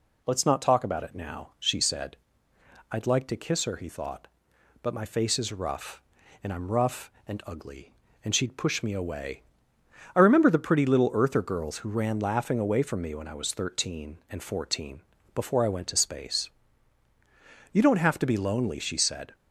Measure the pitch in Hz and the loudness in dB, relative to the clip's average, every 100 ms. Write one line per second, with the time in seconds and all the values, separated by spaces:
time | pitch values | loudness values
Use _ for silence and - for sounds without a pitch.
0 | _ _ - - 156 135 - 127 104 82 | _ _ -2 2 4 4 4 2 2 -4
1 | - 92 76 73 - _ - - - 71 | -6 -10 -10 -12 -14 _ -2 0 -2 -2
2 | 69 - _ _ _ _ _ - _ 113 | -8 -12 _ _ _ _ _ -20 _ -4
3 | 120 127 131 113 - 165 - 87 87 - | 2 0 0 -8 -4 -2 -2 -6 -10 -8
4 | 71 67 - _ _ _ _ _ 123 113 | -10 -10 -16 _ _ _ _ _ -6 -6
5 | 110 117 110 - 110 95 85 69 - - | -4 -2 0 -2 -4 -4 -6 -6 -10 -16
6 | _ _ _ - 101 90 90 117 127 - | _ _ _ -12 -8 -6 -2 2 2 -2
7 | - _ - 104 - 82 69 69 - _ | -16 _ -10 -10 -10 -14 -14 -18 -20 _
8 | _ _ 107 - 127 - 156 - 113 98 | _ _ -4 -2 -2 -2 -4 -2 -4 -4
9 | 90 73 67 65 _ _ _ _ _ - | -4 -6 -8 -12 _ _ _ _ _ -20
10 | - 180 196 311 302 160 - 156 131 131 | 0 6 8 8 6 4 4 4 6 6
11 | 123 107 135 120 92 90 78 - 110 110 | 4 4 2 2 0 -4 -4 -6 -4 -2
12 | 110 110 101 113 - 123 104 107 143 101 | 0 0 0 0 0 -2 2 0 0 -4
13 | 82 76 78 76 76 - 92 - 95 82 | -6 -8 -10 -8 -6 -4 -4 -4 -6 -6
14 | 76 76 _ 85 - 95 73 - 76 67 | -10 -14 _ -12 -6 -6 -4 -6 -6 -14
15 | _ _ _ - - 131 113 92 87 - | _ _ _ -6 0 2 2 0 -2 -2
16 | - 71 67 - - _ _ _ _ _ | -2 -4 -4 -4 -4 _ _ _ _ _
17 | _ _ _ _ - - - 190 277 202 | _ _ _ _ -20 -20 -2 4 4 6
18 | 165 - 135 107 98 113 117 73 - - | 2 2 0 0 0 0 -2 -4 -6 -2
19 | - 69 71 _ _ | -2 -4 -14 _ _